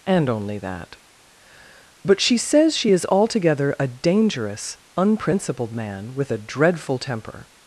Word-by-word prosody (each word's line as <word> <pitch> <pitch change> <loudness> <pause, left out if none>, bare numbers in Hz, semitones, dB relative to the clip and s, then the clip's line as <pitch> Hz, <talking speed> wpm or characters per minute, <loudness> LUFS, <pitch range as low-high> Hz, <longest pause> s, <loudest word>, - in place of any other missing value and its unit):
And 180 -8 +2
only 105 -3 -4
that, 95 -4 -11 1.1
but 195 0 +4
she 245 - +4
says 300 +6 +4
she 230 -7 +2
is 185 - +3
altogether 175 -9 +2
a 135 - 0
dangerous, 130 - -1 0.2
unprincipled 185 - 0
man 110 0 -9
with 140 0 -4
a 115 - -2
dreadful 135 - 0
temper. 125 -3 -10
140 Hz, 135 wpm, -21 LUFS, -, 1.1 s, but